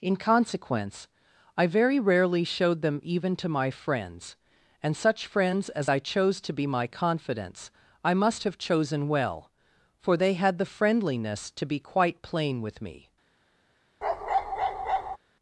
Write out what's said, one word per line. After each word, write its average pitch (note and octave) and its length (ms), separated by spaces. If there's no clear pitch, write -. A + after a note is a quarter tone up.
In F#3 160
consequence, D#3 880
I F3+ 120
very A#3+ 320
rarely F3+ 440
showed F3 380
them D3 220
even F3 320
to F3 140
my C3+ 200
friends; G2 640
and D3+ 160
such - 300
friends F#3+ 420
as D3 220
I C#3 100
chose F#3+ 440
to E3+ 100
be C#3+ 160
my B2 180
confidants C#3 880
I F3 100
must G#3 300
have G3 140
chosen D3+ 500
well, A#2 420
for F3+ 180
they F#3+ 180
had F#3 220
the F#3 160
friendliness D3 760
to - 160
be C#3+ 140
quite F3 420
plain D3 380
with G#2+ 200
me. E2 300